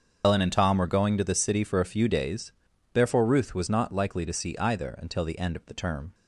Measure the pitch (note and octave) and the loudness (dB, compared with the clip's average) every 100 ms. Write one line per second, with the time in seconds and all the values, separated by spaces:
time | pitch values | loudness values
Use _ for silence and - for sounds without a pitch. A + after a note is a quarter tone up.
0 | _ _ G2+ G2+ F2+ - G2 G2 F2 G2 | _ _ 2 4 2 4 4 4 2 2
1 | G#2 G#2 F#2+ F#2 - G#2 G#2+ F#2+ F2+ G#2+ | 2 0 0 -2 0 -2 0 0 0 0
2 | A2+ E2+ C2+ G2 - _ _ _ _ A#2+ | 0 0 -2 -6 -10 _ _ _ _ 0
3 | A#2+ B2+ A2+ C#3 G#2 F#2 E2+ A2 - F#2+ | 2 4 4 2 0 -4 0 0 0 -2
4 | G2 F2+ E2 E2+ F2 - A2 G#2+ C2+ - | -2 -2 -4 -4 -6 -4 -2 -2 -6 -8
5 | E2+ - D#2+ - F2+ D#2+ - - F2+ D2 | -6 -4 -4 -2 -4 -4 -10 -6 -4 -4
6 | D#2+ - | -8 -14